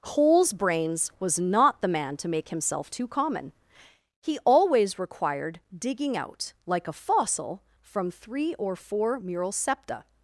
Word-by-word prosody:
"Cole's 320 +4 +5
brains" 165 -4 0
was 185 -4 +2
not 225 +10 +5
the 200 - +1
man 150 -5 -2
to 155 - -7
make 160 -2 -3
himself 165 -3 -2
too 250 0 -5
common. 280 +5 -3 0.7
He 310 -4 -4
always 250 - +6
required 165 -2 -4
digging 260 +5 -3
out, - - -6
like 175 -1 -2
a 160 - -6
fossil, 425 - 0 0.2
from 190 -4 -4
three 285 - -5
or 190 -3 -4
four 220 +8 -2
mural 180 -3 -5
septa. 270 +4 -2
200 Hz, 145 wpm, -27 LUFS, 175-270 Hz, 0.7 s, always